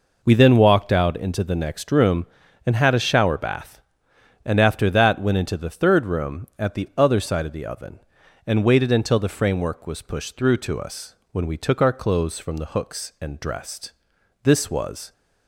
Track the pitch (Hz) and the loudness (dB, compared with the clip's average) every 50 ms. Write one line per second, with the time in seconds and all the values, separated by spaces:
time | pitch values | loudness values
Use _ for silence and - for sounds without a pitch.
0 | _ _ _ _ _ 120 117 110 131 131 127 117 107 104 101 98 - - 104 90 | _ _ _ _ _ 2 6 8 8 8 8 8 8 6 6 4 2 0 2 2
1 | 87 87 80 - - 95 90 - 92 85 90 85 80 76 - - - - 143 151 | 2 0 -2 -4 -6 -4 -4 -4 -2 -2 -2 -2 -2 -4 -6 -10 -6 -2 2 2
2 | 120 95 87 85 85 _ _ _ _ _ _ _ _ 127 117 110 143 135 123 120 | 4 4 2 0 -4 _ _ _ _ _ _ _ _ -4 -2 2 2 2 2 0
3 | - - - 123 107 90 76 - - 55 50 50 - - - _ _ _ _ _ | -2 0 2 2 2 2 0 -2 -6 -8 -8 -10 -12 -18 -20 _ _ _ _ _
4 | _ _ _ _ _ _ _ _ _ - 107 104 107 107 - - 104 95 87 110 | _ _ _ _ _ _ _ _ _ -2 2 2 2 2 2 2 -2 2 4 4
5 | 113 110 101 - 95 104 98 95 90 - 98 80 82 82 - _ 165 180 196 170 | 4 4 2 0 -2 0 0 0 0 -2 -6 -8 -8 -10 -6 _ 0 2 2 2
6 | 120 95 87 80 73 69 71 85 101 _ _ - 107 98 - 104 95 - _ - | 0 -2 -4 -4 -4 -6 -8 -10 -14 _ _ -8 -8 -6 -6 -6 -10 -6 _ 0
7 | 143 143 123 104 - - 98 82 80 78 73 78 64 53 64 - - 50 - - | 2 2 2 0 -2 -2 -6 -4 -4 -6 -10 -10 -12 -12 -12 -14 -14 -18 -18 -20
8 | _ _ _ _ _ _ _ _ _ - 110 107 101 113 127 131 131 120 123 113 | _ _ _ _ _ _ _ _ _ -2 -2 0 2 4 4 4 4 2 0 0
9 | 110 - 123 107 101 98 - - 113 101 95 90 87 82 78 _ - - 80 - | 2 0 0 0 0 -4 -4 -2 -2 0 0 0 -2 -4 -6 _ -10 -12 -12 -12
10 | - - - 76 - - - - 127 131 123 107 - - 80 52 50 - - - | -10 -10 -10 -10 -10 -12 -8 -2 0 0 0 0 -2 -8 -8 -8 -8 -12 -14 -16
11 | - - _ _ _ _ _ 95 87 80 80 - - - 131 - 139 131 123 - | -18 -20 _ _ _ _ _ -6 -4 -4 -6 -6 -2 -4 0 2 0 0 0 -2
12 | - 110 92 87 82 80 - - - - 80 78 76 - - 101 - _ - - | -2 -2 0 0 0 -2 -6 -10 -10 -10 -8 -8 -10 -6 -6 -8 -8 _ -14 -14
13 | - - _ _ 80 76 71 71 - 76 58 - - - - - - - _ _ | -14 -16 _ _ -12 -12 -12 -10 -10 -10 -10 -10 -12 -16 -18 -16 -18 -20 _ _
14 | _ _ _ _ _ _ _ _ _ 131 147 143 - - 87 67 50 - - - | _ _ _ _ _ _ _ _ _ 2 2 2 0 -6 -6 -6 -6 -8 -12 -16
15 | - - _ _ _ _ _ _ _ | -18 -20 _ _ _ _ _ _ _